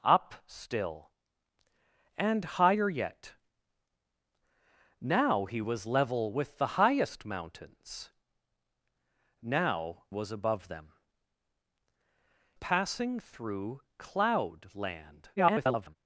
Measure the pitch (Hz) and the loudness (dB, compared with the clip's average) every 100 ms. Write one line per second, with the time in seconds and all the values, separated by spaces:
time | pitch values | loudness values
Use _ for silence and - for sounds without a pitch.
0 | 123 175 - - _ - - 113 92 78 | 6 4 4 -20 _ -20 -4 -2 -2 -6
1 | - _ _ _ _ _ _ _ _ _ | -16 _ _ _ _ _ _ _ _ _
2 | _ - 202 220 165 - 180 208 202 147 | _ -2 0 0 -2 6 6 6 0 0
3 | 92 - - - _ _ _ _ _ _ | -4 -6 -20 -20 _ _ _ _ _ _
4 | _ _ _ _ _ _ _ _ _ _ | _ _ _ _ _ _ _ _ _ _
5 | 120 185 285 110 98 113 110 117 113 131 | 0 2 2 0 -2 -4 -4 -4 0 0
6 | 131 123 110 117 143 - 135 - 214 277 | 2 0 -2 -2 -6 -4 -4 4 4 4
7 | 151 - 107 95 85 - 73 _ - - | -2 -6 -8 -8 -8 -14 -18 _ -16 -16
8 | - _ _ _ _ _ _ _ _ _ | -16 _ _ _ _ _ _ _ _ _
9 | _ _ _ _ 113 143 175 87 82 85 | _ _ _ _ -2 0 2 0 -4 -10
10 | _ 98 104 107 110 107 87 80 78 _ | _ -6 -6 -2 0 -2 -4 -14 -14 _
11 | _ _ _ _ _ _ _ _ _ _ | _ _ _ _ _ _ _ _ _ _
12 | _ _ _ _ _ _ - 180 196 - | _ _ _ _ _ _ 0 0 0 -4
13 | 247 247 - - 113 98 101 135 _ - | -4 -4 -10 -10 -6 -4 -6 -10 _ -20
14 | - 190 214 220 92 80 95 98 98 82 | -8 0 2 2 -2 -8 -18 -8 -6 -8
15 | 76 - - - 180 190 139 120 92 - | -16 -20 -8 4 4 4 2 -2 -6 -20